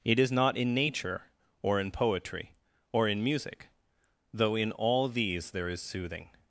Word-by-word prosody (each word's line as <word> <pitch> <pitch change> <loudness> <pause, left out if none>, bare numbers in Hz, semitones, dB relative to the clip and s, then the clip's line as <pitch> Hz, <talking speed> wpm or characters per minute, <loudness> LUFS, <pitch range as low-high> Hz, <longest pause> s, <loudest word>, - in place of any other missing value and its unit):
It 115 -1 +4
is 130 0 +5
not 130 +1 +4
in 125 0 +1
nature, 140 +3 0 0.4
or 100 +1 +2
in 95 0 -3
poetry, 80 - -2 0.4
or 115 -2 +3
in 105 0 0
music 140 +2 -2 0.7
though 110 -1 +2
in 110 0 +1
all 125 +5 +2
these 105 -8 -1
there 90 -2 -4
is 90 0 -5
soothing. 90 0 -8
110 Hz, 165 wpm, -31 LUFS, 95-125 Hz, 0.7 s, is